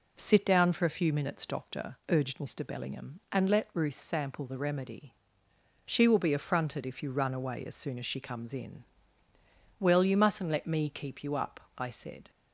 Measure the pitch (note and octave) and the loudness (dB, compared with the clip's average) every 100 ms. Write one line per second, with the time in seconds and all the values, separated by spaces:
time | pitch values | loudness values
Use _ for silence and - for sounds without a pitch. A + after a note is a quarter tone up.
0 | _ - - G#3 - F#3 F3 E3+ E3+ - | _ -8 4 6 6 6 6 4 -2 2
1 | E3 D3 C#3+ - - C3+ - - - B2+ | 0 2 -2 -6 -6 -6 -6 -8 -8 -12
2 | - D#3 C3 - C#3 - C3+ C3 C3 C#3 | 0 0 0 -6 -8 -8 -8 -6 -6 -8
3 | B2+ D#3 _ G3 F#3+ G#3 - F3 D3+ - | -10 -14 _ 0 4 2 0 -2 -2 -4
4 | - D#3+ C#3 - B2+ C3 C#3+ C#3+ B2 A2+ | -6 -4 -4 -6 -8 -4 -4 -4 -6 -12
5 | C3+ _ _ _ _ _ _ _ - - | -16 _ _ _ _ _ _ _ -4 4
6 | A#3 G#3+ E3 C#3+ - F3 D#3 D3 C3 - | 6 6 4 0 2 0 2 -2 -6 -6
7 | C#3+ C3 C3+ C3 C3 A#2 - - C#3+ B2 | -4 -2 0 -2 -4 -6 -6 -6 -6 -6
8 | B2 C3+ - A#2 A#2 C3+ A2+ - - _ | -6 -8 -6 -8 -6 -8 -8 -14 -20 _
9 | _ _ _ _ _ _ _ _ F#3 F3+ | _ _ _ _ _ _ _ _ 6 6
10 | F#3+ G3 G#3 - F3 D3+ - D#3+ D3+ - | 6 6 4 2 -2 -2 0 0 0 -4
11 | C#3+ - C#3+ C#3+ - - - - B2 - | -10 -8 -4 -2 -4 -8 -20 -8 -8 -8
12 | - - - _ _ | -12 -14 -20 _ _